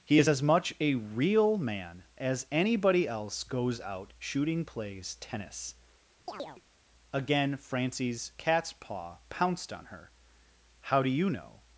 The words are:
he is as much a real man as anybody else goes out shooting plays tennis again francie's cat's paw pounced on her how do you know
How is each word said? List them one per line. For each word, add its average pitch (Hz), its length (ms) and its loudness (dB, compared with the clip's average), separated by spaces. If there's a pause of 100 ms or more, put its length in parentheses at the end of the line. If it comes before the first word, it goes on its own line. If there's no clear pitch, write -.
he 147 140 6
is 151 140 8
as 139 160 2
much 160 360 4
a 147 140 2
real 175 640 2
man 95 460 -6 (120)
as 131 340 -2
anybody 185 580 2
else 107 340 -6
goes 123 380 -2
out 98 380 -10
shooting 160 440 -2
plays 101 520 -8
tennis - 580 -10 (1400)
again 143 420 2
francie's 123 800 -4
cat's 165 380 0
paw 87 460 -12 (100)
pounced 180 420 -2
on 82 140 -12
her - 260 -18 (680)
how 139 200 2
do 131 60 2
you 160 220 2
know 69 320 -8 (160)